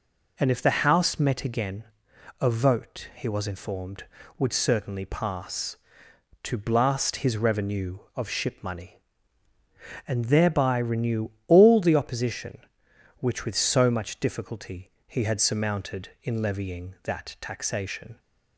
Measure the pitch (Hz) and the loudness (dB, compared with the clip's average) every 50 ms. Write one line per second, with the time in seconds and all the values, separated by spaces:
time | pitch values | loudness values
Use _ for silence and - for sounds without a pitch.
0 | _ _ _ _ _ _ _ - 147 131 123 - - 143 - - - 147 156 180 | _ _ _ _ _ _ _ -2 0 0 0 2 0 0 0 2 2 4 4 4
1 | 175 - - - 147 139 131 - - 127 117 120 104 95 95 107 - - _ _ | 2 0 0 0 0 0 0 0 -4 -6 -4 -4 -4 -4 -6 -8 -12 -16 _ _
2 | _ _ _ - - - - _ 143 123 117 113 123 139 123 - - _ _ - | _ _ _ -20 -20 -20 -8 _ 0 0 2 4 4 4 2 2 -2 _ _ -18
3 | - - - - - 117 104 104 101 104 98 - - - 98 92 92 92 98 - | -18 -16 -14 -6 -6 -4 -2 -2 -4 -4 -6 -6 -6 -6 -6 -6 -6 -10 -10 -12
4 | - - - - - - - - 143 120 - - - - 120 107 - - 101 95 | -16 -20 -20 -20 -20 -20 -4 -2 -2 -2 0 -2 0 2 0 0 0 -4 -6 -6
5 | 95 - - - 120 104 95 90 87 - - - - - - _ _ _ _ - | -6 -6 -6 -4 -4 -4 -4 -6 -8 -10 -10 -8 -8 -10 -12 _ _ _ _ -20
6 | - - - _ _ _ - _ - - 127 107 104 120 113 117 123 135 135 135 | -20 -20 -20 _ _ _ -20 _ -8 -6 -6 -4 -2 0 2 4 4 2 2 0
7 | - - - - - 131 113 104 113 113 107 104 101 101 104 101 95 90 90 98 | -4 -4 -4 -2 -2 -2 0 2 2 2 2 2 -2 -2 -2 -2 -4 -4 -6 -10
8 | - _ _ - 117 - - - - 127 - _ - 95 90 87 90 - - _ | -16 _ _ -8 -6 -6 -6 -4 -4 -6 -6 _ -8 -8 -8 -8 -12 -16 -20 _
9 | _ _ _ _ _ _ _ _ _ _ _ _ _ _ _ _ - - - - | _ _ _ _ _ _ _ _ _ _ _ _ _ _ _ _ -18 -16 -16 -14
10 | - - 135 120 117 117 139 156 175 175 156 147 135 131 127 123 120 117 117 113 | -6 -4 -2 -2 2 4 4 6 6 4 4 2 2 2 2 0 0 0 0 0
11 | 117 117 117 110 110 - _ _ _ - 165 180 208 226 233 220 170 170 156 143 | 0 0 0 -2 -2 -6 _ _ _ 6 10 10 10 10 8 6 6 4 4 4
12 | 131 - 127 113 123 117 104 - - - - - - _ _ _ _ _ _ _ | 2 -2 -4 -2 -2 -2 -4 -6 -12 -14 -14 -16 -20 _ _ _ _ _ _ _
13 | - - _ _ - 123 113 - - 120 - - - - - 131 127 123 120 113 | -20 -20 _ _ -2 -2 -2 -2 -6 -6 -2 -2 -2 2 4 4 4 4 4 0
14 | 104 - - _ - 123 - - 107 - 120 104 - - 95 90 95 _ _ _ | -4 -6 -6 _ -2 -2 -2 -4 -8 -8 -12 -12 -10 -12 -12 -12 -14 _ _ _
15 | _ _ - 131 110 110 110 104 - - 117 107 110 107 104 101 - - - 95 | _ _ -4 -2 0 0 0 0 0 0 0 0 0 -2 -2 -4 -6 -6 -10 -10
16 | 90 - - _ _ - 117 113 107 104 98 98 98 92 90 87 87 95 95 _ | -10 -12 -20 _ _ -4 -2 -2 -2 -2 -2 -2 -4 -6 -6 -8 -10 -12 -14 _
17 | _ - 92 - - - - _ - - 104 - - - - 104 98 92 - - | _ -8 -8 -8 -10 -14 -14 _ -12 -12 -10 -8 -6 -4 -4 -4 -4 -6 -8 -12
18 | - - 113 _ _ _ _ _ _ _ _ | -12 -16 -18 _ _ _ _ _ _ _ _